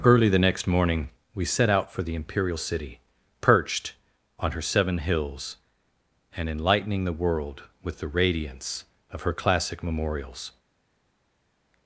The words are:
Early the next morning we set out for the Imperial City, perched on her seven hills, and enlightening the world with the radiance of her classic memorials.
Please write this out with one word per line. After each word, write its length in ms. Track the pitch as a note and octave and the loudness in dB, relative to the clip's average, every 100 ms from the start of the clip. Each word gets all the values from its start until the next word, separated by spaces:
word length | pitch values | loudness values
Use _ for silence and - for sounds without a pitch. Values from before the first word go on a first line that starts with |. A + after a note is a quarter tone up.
Early 260 | B2 A#2+ A2 | 8 6 6
the 100 | F#2+ | 6
next 260 | F#2 - | 4 2
morning 440 | - F2+ F2 E2 C#2+ _ _ | 0 2 2 0 -4 _ _
we 100 | G2 | -6
set 240 | F2 - A#2 | -4 0 2
out 240 | G2 - | 2 0
for 80 | - | -6
the 140 | E2 | -6
Imperial 420 | E2 D#2 G2+ F#2 E2 | -6 -4 -4 -2 -4
City, 440 | - D#2+ C#2+ - _ _ _ _ | -6 -6 -8 -16 _ _ _ _
perched 540 | - G#2+ - - - - _ _ _ - | 4 6 4 -8 -8 -16 _ _ _ -6
on 140 | D#2+ | -4
her 80 | D#2+ | -4
seven 360 | - G#2+ F2+ F2 | 0 2 2 0
hills, 600 | D2+ E2 D2 C2 - - _ _ _ _ _ _ _ | 0 -2 -2 -8 -14 -16 _ _ _ _ _ _ _
and 140 | - D#2+ | -8 -6
enlightening 540 | D#2 E2+ G#2 G2+ G2 | -2 2 2 0 -2
the 180 | F#2 D#2+ | -2 0
world 400 | F2 D#2+ D2 C2+ - _ | 0 0 -4 -12 -20 _
with 160 | E2+ - | -10 -8
the 80 | D#2+ | -4
radiance 760 | E2+ F#2 E2 D2+ C2+ - - - _ _ | 2 2 2 -6 -10 -12 -12 -14 _ _
of 100 | F2 | -6
her 100 | F2 | -4
classic 500 | E2 G2+ F2 - - | 0 0 0 -2 -6
memorials. 680 | F2 D#2+ D#2 D2+ C2 - - _ _ _ _ _ _ _ _ _ _ _ _ _ | -4 -2 -2 -4 -8 -14 -16 _ _ _ _ _ _ _ _ _ _ _ _ _